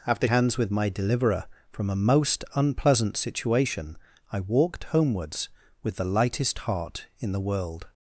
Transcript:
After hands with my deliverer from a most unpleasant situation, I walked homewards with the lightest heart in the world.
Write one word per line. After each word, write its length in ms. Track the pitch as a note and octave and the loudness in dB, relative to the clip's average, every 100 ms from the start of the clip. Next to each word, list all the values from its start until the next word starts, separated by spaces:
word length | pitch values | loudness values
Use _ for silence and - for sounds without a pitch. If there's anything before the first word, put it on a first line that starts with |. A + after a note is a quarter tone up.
| - | -2
After 200 | A#2 | 0
hands 340 | B2 B2 B2 - | 4 4 2 2
with 100 | G#2 | 0
my 220 | G#2 G#2 | 2 0
deliverer 560 | F#2+ G2 A#2+ B2 F2+ - - _ | 0 0 2 2 0 -4 -18 _
from 180 | - G2+ | -4 -2
a 60 | |
most 500 | G2 G#2 C#3+ C#3+ - - | 2 4 4 2 -4 -4
unpleasant 640 | C#3+ C#3+ C3+ D3 A#2+ G#2+ - | 0 0 2 4 4 2 -2
situation, 800 | A#2+ - A#2 A#2 C3+ - D#2 D#2+ - _ _ | -6 -4 0 2 0 -4 -8 -12 -18 _ _
I 80 | G2+ | -6
walked 460 | F#2+ A#2+ E3+ - | 0 2 2 -2
homewards 640 | - D#3+ D3+ G2+ D2+ - - - - _ | 0 2 2 0 -4 -8 -10 -14 -20 _
with 120 | A2+ | -6
the 100 | - | -4
lightest 540 | F#2 G2 B2 - C3+ - | 0 2 0 0 -4 -4
heart 480 | - F#2+ E2 - - _ | -4 -4 -4 -12 -18 _
in 120 | A2 | -4
the 100 | G2 | -2
world. 460 | F#2+ G2 F2 E2 - _ | -2 -2 -4 -8 -14 _